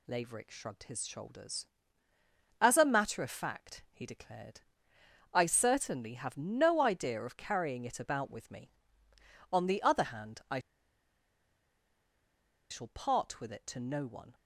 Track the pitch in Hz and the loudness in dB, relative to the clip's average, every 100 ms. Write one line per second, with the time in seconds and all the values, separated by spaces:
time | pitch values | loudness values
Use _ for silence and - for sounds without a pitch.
0 | - 123 120 113 - - 113 101 - 113 | -6 -6 -6 -10 -14 -10 -10 -12 -10 -8
1 | - - 107 120 - - - _ _ _ | -8 -8 -12 -14 -10 -10 -10 _ _ _
2 | _ _ _ _ _ _ 233 285 302 220 | _ _ _ _ _ _ 6 8 8 6
3 | 208 - 131 - 156 - - - - _ | 4 -2 -6 -4 -6 -8 -14 -18 -20 _
4 | 123 117 - 113 110 - _ _ _ _ | -12 -12 -14 -14 -14 -18 _ _ _ _
5 | - _ _ - 170 - 240 277 - 143 | -20 _ _ 2 4 6 6 4 0 -4
6 | 113 120 139 - 165 240 330 330 262 185 | -6 -8 -8 -6 -4 4 4 6 4 2
7 | 131 110 117 - - 202 160 123 120 - | -2 -4 -6 -10 -2 -2 0 -4 -6 -8
8 | 120 143 135 117 - 101 123 _ _ _ | -4 -4 -4 -10 -14 -18 -18 _ _ _
9 | _ _ - - - 185 180 196 262 302 | _ _ -20 -20 -2 0 2 2 2 2
10 | - 113 107 110 _ 135 - _ _ _ | 0 -4 -12 -16 _ -6 -6 _ _ _
11 | _ _ _ _ _ _ _ _ _ _ | _ _ _ _ _ _ _ _ _ _
12 | _ _ _ _ _ _ _ - 117 - | _ _ _ _ _ _ _ -14 -12 -8
13 | - 254 - - 113 104 - 127 123 147 | 0 2 0 -8 -10 -10 -10 -8 -4 -4
14 | 131 107 - _ | -6 -10 -16 _